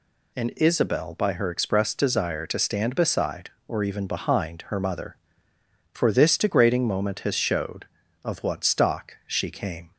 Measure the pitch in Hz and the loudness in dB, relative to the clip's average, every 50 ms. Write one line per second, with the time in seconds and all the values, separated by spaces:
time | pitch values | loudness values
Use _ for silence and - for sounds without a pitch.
0 | _ _ _ _ _ _ _ 127 117 120 - - 151 165 170 - 123 90 87 76 | _ _ _ _ _ _ _ -4 -4 -4 0 2 2 2 4 2 0 0 0 -4
1 | 82 85 85 - 101 - 101 87 101 90 85 - - - - 104 110 - - - | -4 -8 -4 0 0 0 0 0 -2 -4 -2 -4 -2 2 2 2 2 2 0 0
2 | 143 131 123 117 90 85 80 78 82 - - 98 - - - 101 107 120 131 175 | 0 0 2 0 0 0 -2 -4 -6 -4 -2 -4 -2 -2 0 0 0 0 2 2
3 | 170 - - - 80 76 76 87 90 - _ _ _ - 123 107 104 101 95 104 | 0 2 2 0 0 -2 -2 -8 -12 -16 _ _ _ -6 -2 0 0 0 0 -2
4 | 98 92 90 85 - - 135 107 82 78 85 82 - - 107 98 95 95 90 - | -4 -4 -4 -4 0 2 2 2 0 -2 -8 -12 -8 -6 -4 -2 -2 -2 -4 -4
5 | - - - _ _ _ _ _ _ _ _ _ _ _ _ _ _ _ _ - | -8 -10 -12 _ _ _ _ _ _ _ _ _ _ _ _ _ _ _ _ 2
6 | - 113 101 123 147 165 - - - 196 - 139 117 117 120 123 127 113 98 95 | 2 4 6 6 6 6 4 0 0 2 6 6 6 6 6 2 0 0 0 0
7 | 101 101 95 - - 104 98 - - - 101 80 78 - - - - _ _ _ | -2 -2 -4 -2 -4 -2 -2 -2 -2 0 0 0 -2 -4 -8 -14 -18 _ _ _
8 | _ _ _ _ - 117 98 - - 95 85 85 - - - - 135 90 76 78 | _ _ _ _ -6 -6 -6 -2 -2 -4 -2 -2 -2 -2 2 2 2 2 2 -4
9 | - - - _ _ - - - - 87 - - - 98 85 82 85 85 _ | -8 -16 -20 _ _ -6 -4 -4 -4 -4 -6 -6 -6 -6 -6 -8 -12 -16 _